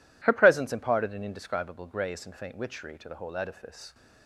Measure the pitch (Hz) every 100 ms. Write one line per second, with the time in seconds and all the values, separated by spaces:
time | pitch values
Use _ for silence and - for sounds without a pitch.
0 | - - - 226 202 147 131 113 - 113
1 | 107 101 101 95 - 90 87 87 90 104
2 | 92 85 - - 95 95 120 - 78 78
3 | 85 80 85 87 92 - - - - -
4 | - -